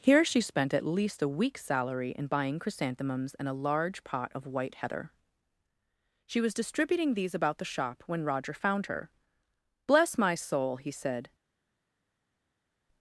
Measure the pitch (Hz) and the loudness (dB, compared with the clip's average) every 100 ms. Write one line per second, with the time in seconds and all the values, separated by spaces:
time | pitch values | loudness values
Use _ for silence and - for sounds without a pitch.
0 | - 285 330 247 - - 135 147 151 180 | 8 8 6 2 0 0 2 2 0 0
1 | 208 - 143 143 254 - - 135 127 127 | -2 0 -2 0 -2 -2 -2 0 0 -2
2 | 127 - 143 143 135 156 - - 135 127 | -4 -4 -2 0 0 -2 -6 -4 -4 -2
3 | 139 131 131 - 139 135 143 151 170 196 | -4 -2 -6 -6 -6 -2 -2 0 -2 -6
4 | - 131 123 135 135 131 131 - 123 - | -6 -6 -4 -8 -6 -4 -4 -6 -6 -6
5 | 160 _ _ _ _ _ _ _ _ _ | -8 _ _ _ _ _ _ _ _ _
6 | _ _ _ 240 226 214 226 - 311 349 | _ _ _ -2 0 -2 -4 -2 0 2
7 | 311 208 180 180 160 151 190 - 127 123 | 2 0 -2 0 0 0 -6 -2 -4 -4
8 | - 170 151 135 135 147 202 202 190 76 | -6 -2 0 -2 -4 -2 0 0 -2 -8
9 | - _ _ _ _ _ _ _ - 294 | -8 _ _ _ _ _ _ _ 6 6
10 | 339 - 196 170 - 143 131 131 143 - | 6 2 2 0 0 0 0 -4 -8 -4
11 | 139 123 127 _ _ _ _ _ _ _ | -4 -4 -6 _ _ _ _ _ _ _
12 | _ _ _ _ _ _ _ _ _ _ | _ _ _ _ _ _ _ _ _ _